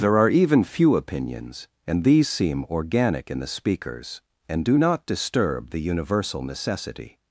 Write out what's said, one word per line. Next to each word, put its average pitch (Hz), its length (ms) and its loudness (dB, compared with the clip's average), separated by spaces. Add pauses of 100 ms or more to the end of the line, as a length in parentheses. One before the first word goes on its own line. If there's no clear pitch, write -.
There 104 160 4
are 110 140 6
even 151 320 4
few 160 320 4
opinions, 62 720 -6 (180)
and 85 180 0
these 143 240 4
seem 73 440 -2
organic 82 600 -2
in 65 120 -6
the 65 60 -8
speakers, - 720 -6 (260)
and 82 160 -2
do 123 160 4
not 160 300 2
disturb 80 640 -2
the 82 80 -6
universal 85 640 -2
necessity. - 760 -8 (120)